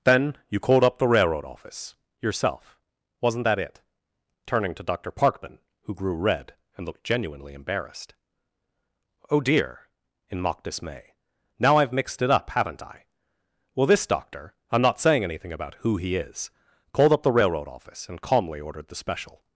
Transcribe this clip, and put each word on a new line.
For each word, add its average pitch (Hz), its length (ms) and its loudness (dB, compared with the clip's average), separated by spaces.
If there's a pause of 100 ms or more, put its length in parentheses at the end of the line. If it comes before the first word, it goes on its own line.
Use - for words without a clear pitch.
Then 131 320 4 (140)
you 101 100 -2
called 131 240 6
up 123 140 4
the 131 100 0
railroad 85 380 4
office, - 500 -16 (260)
yourself - 560 -4 (440)
wasn't 120 220 0
that 107 160 2
it?" - 220 -8 (640)
turning 104 260 -2
to - 80 -12
Doctor 87 300 -6
Parkman, 73 480 -2 (240)
who 107 100 -10
grew 92 220 -2
red 82 380 0 (220)
and 87 120 -10
looked - 160 -14
genuinely 71 500 -6
embarrassed. 80 640 -10 (1120)
"Oh 147 120 2
dear," 110 400 0 (460)
in 92 140 -6
mock 87 220 -4
dismay - 500 -12 (460)
"now 139 180 6
I've 139 160 2
mixed 131 300 -4
it 127 80 2
up, - 180 2
haven't 95 340 -4
I? - 220 -20 (720)
Well, 131 100 2
this 196 200 2
doctor - 480 -6 (160)
I'm 117 100 2
not 123 220 2
saying 151 200 4
anything 85 300 -8
about 78 280 -10
who 110 180 0
he 90 180 -2
is - 340 -8 (440)
called 147 180 6
up 147 100 2
the 120 180 4
railroad 85 300 2
office - 400 -18
and 87 140 -14
calmly 82 400 0
ordered 76 280 -12
the 90 60 -16
special. - 460 -10 (140)